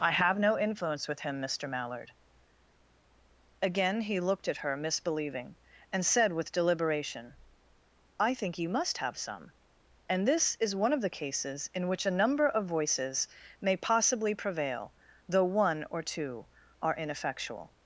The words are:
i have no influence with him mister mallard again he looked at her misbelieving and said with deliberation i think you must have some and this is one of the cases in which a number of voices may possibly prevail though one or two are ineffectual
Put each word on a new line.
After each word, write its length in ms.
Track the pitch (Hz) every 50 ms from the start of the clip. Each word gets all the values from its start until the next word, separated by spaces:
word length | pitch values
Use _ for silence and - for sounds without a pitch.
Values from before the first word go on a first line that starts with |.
| 175
i 60 | 165
have 300 | 156 175 180 175 190 202
no 180 | 208 208 220
influence 500 | 220 208 214 220 - 180 160 151 147 -
with 120 | - 147 -
him 220 | - 147 139 135
mister 260 | 135 135 - - -
mallard 420 | 139 127 127 123 120 123 120 - - - _ _ _ _ - _ _ _ _ _ _ _ _ _ _ _ _ _ _ _ - _ _ - _ _ _ _ _
again 400 | - 190 175 196 185 185 202 226
he 180 | 220 208 214 180
looked 280 | 175 185 196 - -
at 180 | 175 143 - -
her 100 | 147 139
misbelieving 840 | 143 151 160 160 - - 175 156 156 151 147 135 127 123 135 - _ _ _ - - - _ -
and 100 | 190 175
said 300 | - - 240 226 202 170
with 180 | 160 160 -
deliberation 840 | - 180 170 175 175 160 165 160 156 151 143 - - 120 117 120 - - - - - _ _ _ _ _ _ _ _ _ _ _ _ -
i 140 | 202 240 262
think 240 | - 220 180 165
you 100 | - 170
must 300 | 165 190 269 349 - -
have 180 | - 139 123 -
some 360 | - - - 104 90 76 - _ _ _ _ _ _ _ _ - _ _ -
and 180 | 185 185 196
this 280 | 233 311 330 - - -
is 200 | _ 226 208 196
one 180 | 190 202 240 302
of 80 | 277
the 140 | 214 180 -
cases 540 | - 151 139 135 - - 139 135 143 - - -
in 120 | 185 180
which 200 | 180 185 - -
a 100 | 196 180
number 300 | 180 202 247 285 294 302 277
of 160 | - 220 202
voices 600 | 175 170 160 151 147 - - 131 131 131 - - - - - - - - _
may 160 | - 196 190
possibly 560 | 180 - - 226 226 220 - 262 214 220 208 214
prevail 600 | 208 - 202 175 160 147 135 123 117 104 - _ _ - - - - _ -
though 160 | 175 190 185
one 400 | 180 190 214 208 180 156 156 - -
or 100 | - 170
two 460 | 160 - - 175 151 135 123 110 - - _ - - - _ _
are 140 | - 160 -
ineffectual 760 | - 160 151 147 - - 143 127 - - - 117 101 80 - _ _ _